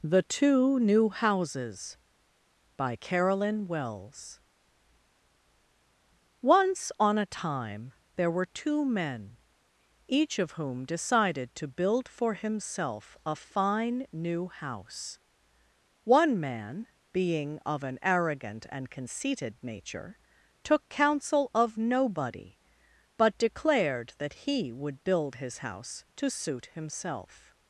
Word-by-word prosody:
THE 185 +4 +5
TWO 270 -2 +5
NEW 220 -1 +6
HOUSES 155 - -1 0.8
BY 130 -4 -2
CAROLYN 195 - +1
WELLS 115 - -7 2.0
Once 370 +6 +6
on 210 0 +5
a 205 - 0
Time, 125 - -6 0.2
there 175 -2 +2
were 185 +2 -1
Two 300 +6 -1
Men, 140 - -3 0.7
each 290 -2 +2
of 180 -5 -1
whom 130 -5 -6
decided 170 - +1
to 155 - -7
build 195 - 0
for 235 -2 -1
himself 190 - -5
a 155 0 -2
Fine, 220 - -1
New 170 +2 -4
House. 130 - -9 0.9
One 260 - +7
Man, 130 - -7 0.2
being 160 -5 -1
of 150 -1 -3
an 130 -1 -6
Arrogant 150 - 0
and 130 -2 -9
Conceited 255 - -5
Nature, - - -10 0.4
took 305 0 +3
counsel 290 -1 +3
of 225 -1 +3
Nobody, 225 - -1 0.6
but 220 -2 +5
declared 225 - +2
that 145 0 -7
he 270 - -1
would 140 +3 -8
build 155 -9 0
his 125 -2 -8
House - - -9
to 280 -2 0
suit 145 - -5
himself. 155 -2 -9
180 Hz, 110 wpm, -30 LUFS, 140-230 Hz, 2.0 s, One